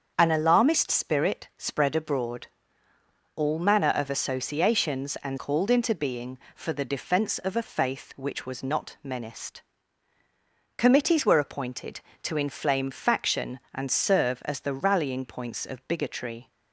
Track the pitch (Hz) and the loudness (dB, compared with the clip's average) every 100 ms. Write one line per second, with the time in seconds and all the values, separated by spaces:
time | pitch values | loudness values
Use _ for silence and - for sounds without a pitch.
0 | _ - 165 156 160 165 269 320 - - | _ 2 4 6 6 6 6 2 0 -4
1 | - 147 165 208 - _ - - 143 151 | 0 2 2 -2 -12 _ -6 0 2 2
2 | 156 139 117 120 - _ _ _ _ _ | 0 -2 -2 -6 -12 _ _ _ _ _
3 | _ _ _ - 147 160 185 208 156 - | _ _ _ -2 -2 0 2 2 2 0
4 | 139 139 - 131 - 147 185 226 - 131 | -2 -4 -2 -4 -4 0 2 2 -2 -4
5 | 139 - 135 135 - 147 196 247 226 185 | -4 -6 -6 -6 -2 0 2 2 2 -2
6 | 139 123 123 127 - - - 143 127 139 | -2 -4 -8 -12 -18 -8 -6 -4 -4 -4
7 | - 185 220 - 190 196 - - 131 135 | 0 0 0 -2 -2 -4 -4 -2 -2 -2
8 | - - 135 - - 131 131 147 - - | -12 -8 -6 -6 -8 -6 -2 -2 -4 -14
9 | 139 127 113 - - - _ _ _ _ | -8 -6 -8 -12 -14 -14 _ _ _ _
10 | _ _ _ _ _ _ _ - 247 269 | _ _ _ _ _ _ _ 2 6 6
11 | - 330 214 160 143 - 127 127 - - | 6 2 6 4 2 -4 -6 -6 -10 -12
12 | _ _ - 151 143 - 156 135 135 - | _ _ -4 -2 -2 0 0 2 -2 0
13 | - 233 - - 123 127 _ - 135 - | 0 0 -2 -2 -4 -8 _ -6 -2 -2
14 | - 190 123 127 - 143 143 135 196 196 | 2 4 4 0 -6 -4 -4 0 2 2
15 | 143 131 127 - 120 110 - 131 _ 170 | 0 -4 -6 -6 -8 -8 -8 -10 _ -4
16 | 135 - 120 117 120 _ _ | -4 -4 -8 -10 -14 _ _